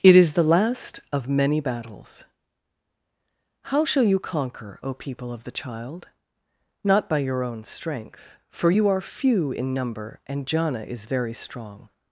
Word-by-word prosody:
It 185 -1 +12
is 175 -4 +9
the 170 - +4
last 185 +10 +2
of 140 -3 -2
many 140 +2 +3
battles. 120 -7 -7 1.4
How 295 +3 +2
shall 285 -3 +3
you 200 -5 +5
conquer, 130 - -5
O 135 -1 -4
People 125 -2 -8
of 120 -1 -9
the - - -9
Child? 125 +7 -8 0.7
Not 200 0 +3
by 155 - +3
your 130 -2 -1
own 115 -3 -6
strength, 140 -8 -8
for 170 0 +2
you 205 +3 +5
are 190 -1 +2
few 200 - +1
in 130 +1 -3
number 115 -4 -5
and 140 -1 -4
Jana 155 -7 0
is 115 -3 -9
very 120 -2 -2
strong. 110 -4 -10
140 Hz, 160 wpm, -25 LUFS, 120-175 Hz, 1.4 s, It